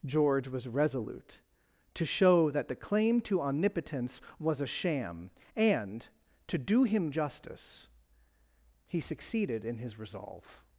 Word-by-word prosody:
George 140 -2 +2
was 130 0 -6
resolute 130 -2 -2 0.5
to 165 - -2
show 175 -3 +6
that 145 0 -2
the - - -5
claim 225 +3 +2
to 195 -5 0
omnipotence 140 -4 -2 0.2
was 155 -2 -1
a - - 0
sham, 120 - -3 0.3
and, 115 - +1 0.4
to - - -1
do 215 - +4
him 210 - +1
justice, 145 - -6 1.0
he 170 - -2
succeeded 170 - -2
in 120 0 -5
his 115 -2 -10
resolve. 110 -1 -14
145 Hz, 130 wpm, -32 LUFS, 125-185 Hz, 1.0 s, show